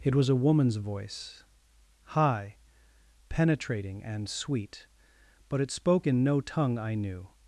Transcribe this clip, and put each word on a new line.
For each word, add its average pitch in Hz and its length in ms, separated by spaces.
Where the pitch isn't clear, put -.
It 135 120
was 135 140
a 135 60
woman's 131 420
voice, 101 640
high, 117 520
penetrating, 107 760
and 107 240
sweet, - 600
but 135 140
it 139 80
spoke 180 380
in 127 180
no 143 160
tongue 135 380
I 110 180
knew. 95 340